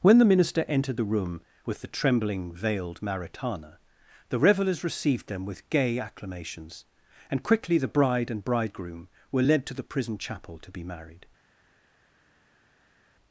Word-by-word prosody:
When 210 +6 +10
the 240 - +10
Minister 180 -5 +5
entered 135 -4 0
the 115 - 0
room 95 -6 -2 0.2
with - - -5
the - - -9
trembling, 105 -9 0
veiled 90 -2 -3
Maritana, 95 - -6 0.5
the - - -1
revellers 190 -1 +4
received 145 -6 0
them 95 -2 -6
with 100 - -10
gay 125 -5 +2
acclamations, 85 -7 -9 0.5
and 135 - -1
quickly 205 -7 +3
the 130 - -1
bride 125 -4 +2
and 105 -4 -5
bridegroom 95 -8 -3 0.2
were 130 -1 +3
led 145 +1 +4
to - - -5
the - - -8
prison 120 -6 -3
chapel 85 -4 -9
to 95 - -18
be 90 -2 -10
married. 85 -1 -13
110 Hz, 150 wpm, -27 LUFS, 90-140 Hz, 0.5 s, When